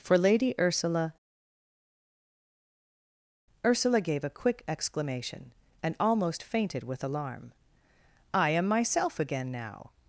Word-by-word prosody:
for 180 - +5
Lady 225 +8 +4
Ursula 165 -2 +2 2.5
Ursula 240 -1 +4
gave 155 -6 -2
a 145 - -2
quick 245 - -1
exclamation, 135 -5 -4 0.3
and 160 0 -2
almost 210 -6 +1
fainted 200 - -3
with 130 +2 -8
alarm; 135 - -6 0.8
"I 150 - +4
am 170 +3 +2
myself 235 - +2
again 130 -4 -3
now. 115 -4 -10
165 Hz, 105 wpm, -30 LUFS, 140-220 Hz, 2.5 s, for